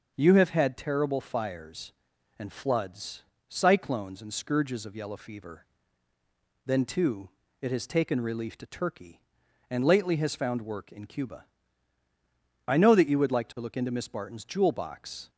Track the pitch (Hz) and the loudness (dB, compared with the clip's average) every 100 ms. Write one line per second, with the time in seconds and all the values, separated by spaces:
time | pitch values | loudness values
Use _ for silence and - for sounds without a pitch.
0 | _ - 151 196 180 165 139 127 - 143 | _ 4 8 8 6 4 0 0 -4 -2
1 | 147 135 - 120 107 85 80 85 - _ | 0 -2 -4 -4 -4 -8 -14 -16 -18 _
2 | _ _ _ - 101 - 139 117 98 98 | _ _ _ -12 -12 -6 0 0 -2 -12
3 | - - _ _ _ - 185 196 - 117 | -14 -16 _ _ _ 2 4 4 2 -6
4 | 95 95 107 - - 147 139 120 107 104 | -4 -10 -10 -12 -2 -2 0 -6 -8 -10
5 | 104 101 - 104 90 80 _ _ _ _ | -10 -10 -12 -14 -14 -18 _ _ _ _
6 | _ _ _ _ _ _ - 135 123 180 | _ _ _ _ _ _ 0 2 2 2
7 | 170 101 95 _ _ _ 131 123 - 165 | 0 0 -10 _ _ _ -4 -4 0 -2
8 | 160 127 117 113 113 - - - 175 - | 0 -2 -2 -4 -6 -10 -18 -6 -6 -6
9 | 87 - _ _ _ _ _ 123 135 196 | -20 -20 _ _ _ _ _ 0 4 4
10 | 185 156 151 - 127 123 107 104 - 104 | 2 0 0 -2 -4 -4 -6 -10 -10 -16
11 | 101 - 123 90 - _ _ _ _ _ | -12 -8 -8 -10 -20 _ _ _ _ _
12 | _ _ _ _ _ _ - 143 214 214 | _ _ _ _ _ _ 0 4 8 6
13 | 151 143 139 123 117 - 117 131 123 123 | 6 2 2 0 -2 -8 -6 -4 -4 -4
14 | - 113 101 110 - 190 190 107 80 71 | -6 -8 -8 -12 -10 0 0 0 -8 -10
15 | - - - | -14 -16 -16